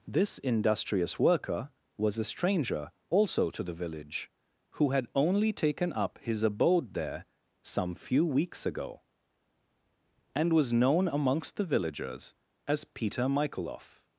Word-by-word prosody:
This 200 - +1
industrious 110 -6 +1
worker - - +2 0.3
was 105 +1 0
a 110 - 0
stranger 135 - 0 0.2
also 195 - +3
to - - -5
the 90 -1 -6
village, 80 -3 -6 0.4
who 145 -3 +2
had 135 -3 +1
only 195 +10 +3
taken 165 -2 0
up 100 -4 -3
his 110 -2 -2
abode 110 - +3
there - - -5 0.4
some 90 -1 -2
few 140 - +1
weeks 155 +2 0
ago, - - -5 1.3
and 160 +3 +2
was 145 -7 +4
known 140 +10 +4
amongst 145 0 0
the 205 - 0
villagers 80 - -3 0.3
as 150 +1 0
Peter 115 +2 -3
Michaeloff. 140 - -3
130 Hz, 130 wpm, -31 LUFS, 105-160 Hz, 1.3 s, was